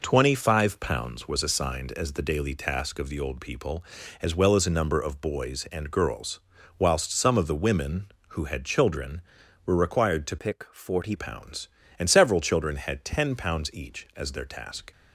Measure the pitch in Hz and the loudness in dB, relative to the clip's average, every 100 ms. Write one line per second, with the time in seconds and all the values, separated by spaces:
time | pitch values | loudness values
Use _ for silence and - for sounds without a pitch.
0 | - 131 139 131 - 110 104 - - 65 | 4 6 6 4 2 4 2 0 -4 -4
1 | 60 57 - 71 76 - 67 65 65 - | -4 -10 -4 -4 -2 -2 -4 -4 -8 -6
2 | 80 69 73 76 71 67 - 65 - - | -6 -4 -2 -2 -2 -4 -4 -4 -4 -6
3 | 69 71 67 67 - 62 65 82 - - | -6 -4 -6 -6 -10 -10 -6 -6 -8 -18
4 | - - 87 82 95 101 87 82 80 78 | -18 -6 -4 4 6 6 4 2 2 0
5 | 76 71 78 71 64 67 - 82 73 95 | 0 -4 -4 -4 -6 -6 -8 -8 -4 0
6 | 80 55 - - _ - - - 90 82 | 0 -2 -8 -12 _ -20 -20 2 2 4
7 | - - 127 117 78 76 107 92 71 87 | 0 0 4 4 2 0 2 2 0 -6
8 | 101 _ _ - 73 65 67 - 120 73 | -8 _ _ -8 -6 -6 -2 4 4 2
9 | 67 80 - - - _ - 90 87 - | -8 -12 -14 -20 -20 _ 0 2 4 4
10 | 107 80 73 - 107 - - - - 92 | 2 2 -2 -6 -6 -8 -12 -16 -4 -2
11 | 101 104 - 55 - - - _ _ - | -2 -6 -6 -12 -14 -14 -14 _ _ -4
12 | 87 190 156 90 - 85 80 71 - 69 | 6 8 8 4 2 0 0 -4 -6 -6
13 | - - 147 123 90 82 78 - 65 - | -4 -2 -2 -2 -2 -2 -4 -8 -12 -14
14 | - - 69 65 62 - 50 - - _ | -16 -10 -8 -8 -10 -12 -12 -14 -16 _
15 | _ | _